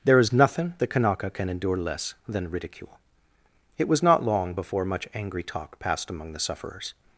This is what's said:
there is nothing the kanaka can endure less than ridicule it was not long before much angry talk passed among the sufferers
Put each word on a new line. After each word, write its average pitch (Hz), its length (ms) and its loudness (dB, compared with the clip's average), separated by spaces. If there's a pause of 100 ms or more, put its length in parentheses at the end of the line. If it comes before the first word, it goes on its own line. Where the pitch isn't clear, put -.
there 135 140 8
is 120 160 6
nothing 151 460 4
the 123 80 0
kanaka 104 420 0
can 95 180 -4
endure 92 300 -2
less 85 380 -6 (120)
than 95 220 -4
ridicule - 500 -10 (760)
it 156 100 0
was 160 140 2
not 170 220 6
long 95 320 0
before 92 320 -4
much 95 280 -4
angry 92 300 -6
talk - 380 -10
passed 85 280 -4
among 80 240 -10
the 78 60 -12
sufferers - 540 -10 (240)